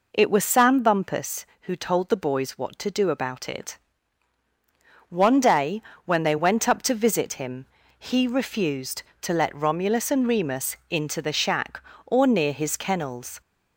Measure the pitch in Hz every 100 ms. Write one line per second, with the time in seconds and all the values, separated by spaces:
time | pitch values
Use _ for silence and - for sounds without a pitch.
0 | _ - 214 202 - 254 247 269 226 202
1 | 180 147 - - - _ - 180 - 180
2 | 185 202 156 135 131 - 127 - 208 190
3 | 190 143 131 127 - - - - _ _
4 | _ _ _ _ _ _ _ _ _ _
5 | _ 175 208 269 247 160 143 208 - -
6 | - 170 156 151 175 220 - 220 - 226
7 | 220 180 - - 131 127 135 _ _ _
8 | - 254 254 254 - 226 170 139 131 -
9 | - _ - 170 151 143 151 165 190 226
10 | - 277 240 226 156 131 - - _ 170
11 | 151 - 151 - - 160 - - - -
12 | - 247 269 208 147 139 151 - - 185
13 | 143 123 - - _ _ _